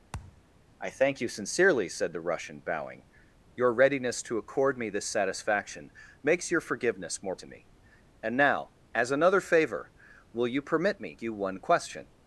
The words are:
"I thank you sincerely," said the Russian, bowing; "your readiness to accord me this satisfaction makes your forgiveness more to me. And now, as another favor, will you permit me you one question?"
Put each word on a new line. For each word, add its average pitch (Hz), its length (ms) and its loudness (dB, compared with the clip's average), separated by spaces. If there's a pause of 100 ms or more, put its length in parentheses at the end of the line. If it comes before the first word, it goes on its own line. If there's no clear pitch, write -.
(800)
"I 95 80 -6
thank 135 300 2
you 117 80 -2
sincerely," 113 640 2
said 85 240 -2
the 82 80 -6
Russian, 80 400 -4
bowing; 67 440 -6 (480)
"your 123 200 2
readiness 127 480 2
to 117 160 -4
accord 135 400 0
me 113 120 -4
this 98 160 -4
satisfaction 95 840 -2 (320)
makes 165 280 0
your 160 100 2
forgiveness 107 600 -4
more 92 140 -4
to - 100 -18
me. 62 220 -20 (520)
And 113 160 -4
now, 127 360 2 (240)
as 120 160 0
another 175 280 4
favor, 156 520 2 (400)
will 120 160 0
you 135 160 -2
permit 170 360 0
me 82 200 -10
you 113 140 -4
one 95 240 -2
question?" - 500 0 (180)